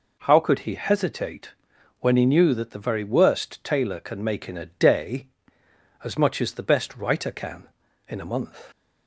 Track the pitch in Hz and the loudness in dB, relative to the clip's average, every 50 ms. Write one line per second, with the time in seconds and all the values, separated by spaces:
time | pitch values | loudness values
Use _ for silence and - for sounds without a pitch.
0 | _ _ _ _ - - 147 165 - - 147 - - - 95 - - - 208 202 | _ _ _ _ 2 4 4 4 6 2 -2 -2 -2 -8 -8 -8 -2 -2 -2 0
1 | - - - - 101 82 82 101 - - _ _ _ _ _ _ _ _ _ _ | 0 -6 -4 -6 -10 -10 -10 -14 -18 -20 _ _ _ _ _ _ _ _ _ _
2 | - 127 123 123 123 127 139 165 180 160 127 110 113 _ - 104 98 123 113 107 | 0 2 4 4 4 6 6 6 4 4 2 0 -4 _ -10 -8 -4 -4 -4 -4
3 | 104 101 110 151 190 156 104 - - _ - - _ - 156 139 127 104 92 87 | -4 0 4 4 4 4 4 0 -6 _ -14 -18 _ -2 -2 0 0 -2 -4 -8
4 | _ - 113 98 107 110 107 98 - - 90 87 80 82 _ _ - 147 113 85 | _ -10 -8 -4 -4 -4 -4 -4 -6 -10 -10 -10 -12 -14 _ _ 4 4 4 4
5 | 78 90 117 135 - _ _ _ _ _ _ _ _ _ _ _ _ _ _ _ | -2 -8 -10 -10 -10 _ _ _ _ _ _ _ _ _ _ _ _ _ _ _
6 | - 120 - 151 156 131 - - 123 - - - 101 - 151 131 - - - 117 | -12 -8 0 0 0 0 2 -2 -6 -6 -6 -8 0 2 0 0 0 -10 -12 -8
7 | 101 107 139 - - 123 - - - 82 76 82 - _ _ _ _ _ _ _ | -4 -4 -2 -2 -4 -8 -8 -8 -10 -10 -10 -14 -20 _ _ _ _ _ _ _
8 | _ - - 98 85 90 113 135 - - - - - - _ _ _ _ _ _ | _ -12 -10 -10 -8 -6 -6 -6 -6 -8 -12 -20 -20 -20 _ _ _ _ _ _
9 | _ | _